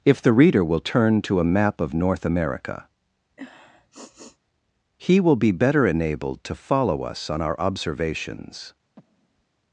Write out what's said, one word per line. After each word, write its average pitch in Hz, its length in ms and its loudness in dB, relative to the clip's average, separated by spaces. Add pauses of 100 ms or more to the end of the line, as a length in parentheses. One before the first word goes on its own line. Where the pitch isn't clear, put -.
If 139 160 4
the 123 140 2
reader 123 320 6
will 80 140 0
turn 110 440 2
to 95 160 0
a 85 40 0
map 101 360 0
of 80 140 -4
North 87 320 -2
America, 82 600 -4 (2000)
he 185 240 4
will 165 140 4
be 110 160 2
better 127 340 2
enabled 78 600 -2
to 90 100 -8
follow 107 480 -2
us - 260 -12
on 78 100 -4
our 80 220 -4
observations. 80 1120 -6 (1000)